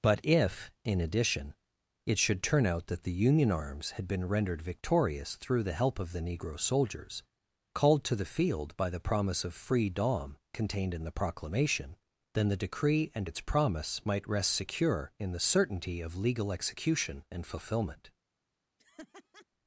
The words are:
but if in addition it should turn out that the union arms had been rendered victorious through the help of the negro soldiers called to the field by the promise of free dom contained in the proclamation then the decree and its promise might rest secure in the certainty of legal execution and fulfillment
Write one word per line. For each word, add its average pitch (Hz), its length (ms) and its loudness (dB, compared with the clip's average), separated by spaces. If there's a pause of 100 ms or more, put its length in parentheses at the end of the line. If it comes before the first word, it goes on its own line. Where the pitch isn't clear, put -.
but 107 220 6
if 151 480 2 (120)
in 98 160 2
addition 82 540 0 (540)
it 110 100 2
should 98 240 2
turn 143 240 4
out 85 220 0
that 87 160 -4
the 92 100 -2
union 120 380 6
arms 76 400 -4
had 95 160 -6
been 92 200 -2
rendered 92 340 0
victorious 87 720 0
through 123 260 0
the 95 120 -2
help 123 260 0
of 87 120 -4
the 85 100 -4
negro 85 380 -6
soldiers - 640 0 (540)
called 147 300 6
to 123 100 2
the 98 100 -2
field 92 500 -2
by 92 140 0
the 87 100 -4
promise 101 460 0
of 87 80 -6
free 117 380 0
dom 87 460 -2 (160)
contained 95 420 -2
in 80 80 -6
the 80 80 -6
proclamation 87 880 -2 (360)
then 107 140 4
the 101 100 2
decree 151 560 0
and 98 160 -4
its - 140 -8
promise 117 640 0
might 101 220 -2
rest 104 280 0
secure 98 640 -2
in 95 140 -4
the 87 60 -4
certainty 92 640 2
of 82 160 -8
legal 107 360 0
execution - 760 -4
and 87 160 -8
fulfillment - 680 -4 (1600)